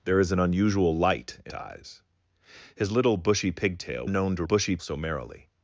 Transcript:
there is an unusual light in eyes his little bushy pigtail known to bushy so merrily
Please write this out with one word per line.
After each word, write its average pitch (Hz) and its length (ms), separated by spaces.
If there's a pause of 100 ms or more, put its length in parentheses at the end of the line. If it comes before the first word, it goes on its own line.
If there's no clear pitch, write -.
there 95 160
is 92 120
an 92 80
unusual 90 560
light 82 500
in 71 80
eyes - 500 (720)
his 98 160
little 117 280
bushy 98 340
pigtail 87 560
known 95 280
to 87 80
bushy 98 360
so 78 180
merrily 73 540 (140)